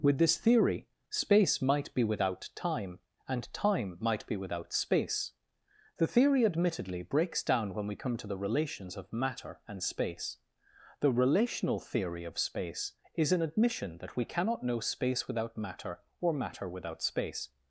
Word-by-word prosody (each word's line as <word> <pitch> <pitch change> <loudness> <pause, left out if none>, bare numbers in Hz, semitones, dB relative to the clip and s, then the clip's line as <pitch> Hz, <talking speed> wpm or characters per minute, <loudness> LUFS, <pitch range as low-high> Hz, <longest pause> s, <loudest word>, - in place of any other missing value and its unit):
With 145 -1 +5
this 165 +1 +6
theory 235 +1 +4 0.2
space 210 - +5
might 140 +2 +1
be 125 - +3
without 95 -4 -1
time, 100 - -3 0.3
and 125 -2 -4
time 145 - 0
might 110 -1 0
be - - -2
without 90 -4 -5
space. - - +1 0.7
The 165 - +4
theory 265 - +5
admittedly 165 - 0
breaks 160 - +1
down 105 -6 +1
when 105 - -2
we 105 0 -4
come 120 0 -3
to 110 - -9
the 100 -1 -3
relations 100 - -2
of 95 +1 -11
matter 130 +2 -3
and 100 -4 -7
space. - - -2 0.6
The 145 - +5
relational 135 - +3
theory 85 -7 -3
of 85 - -7
space - - -2 0.2
is 160 -1 +3
an 180 -2 +4
admission 160 - 0
that - - -11
we 120 - 0
cannot 195 - -1
know 120 -1 0
space 125 +3 0
without 115 0 -3
matter 100 -4 -6 0.2
or 175 -2 +2
matter 135 -8 -4
without 85 -2 -7
space. - - -2
125 Hz, 165 wpm, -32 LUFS, 100-165 Hz, 0.7 s, this